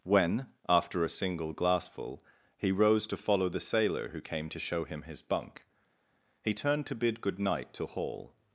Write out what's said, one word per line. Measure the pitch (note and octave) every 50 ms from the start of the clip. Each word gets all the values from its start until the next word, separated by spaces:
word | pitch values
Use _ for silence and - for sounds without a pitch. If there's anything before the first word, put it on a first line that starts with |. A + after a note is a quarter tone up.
| _
When, | F2+ G2+ G2 F2 E2+ G2 B2+ C3+ - _ _ _
after | - F2 E2+ - - - F2+ E2
a | D#2+
single | - - G2 F#2 F2+ D#2+ E2 D#2 D#2
glassful, | - F2 F2+ F2+ F2+ - - - - A#1 A#1+ C2+ - _ - _ _ _ _ _
he | _ - F#2+
rose | F#2+ F#2 G#2+ G#2+ A2 A2 G#2+
to | - G#2
follow | - - - G#2 F#2+ F#2+ F#2
the | F2 F2+
sailor | - - - A2 A2 G2 E2 B1+ A1 -
who | D#2 D#2+
came | - - D#2+ D#2 D#2 D#2
to | - E2+
show | - - F2 E2+ D#2+
him | - D#2 D2+ C2+
his | D#2+ D#2 -
bunk, | - _ G2 E2 A#1 - - - _ _ _ _ _ _ _ _ _ _ _ _ _ _ _ _ _
he | A2 G#2
turned | - - C#3+ D3 D3+ C#3+
to | - C3+
bid | A2+ A#2+ A#2 A2 -
good | - G2+ F2+ F#2
night | G2+ G2 F2 C#2 B1 - -
to | - D#2+
Hall. | - - F#2+ E2+ C#2 A1+ G1+ G1+ A#1 _ _ _ _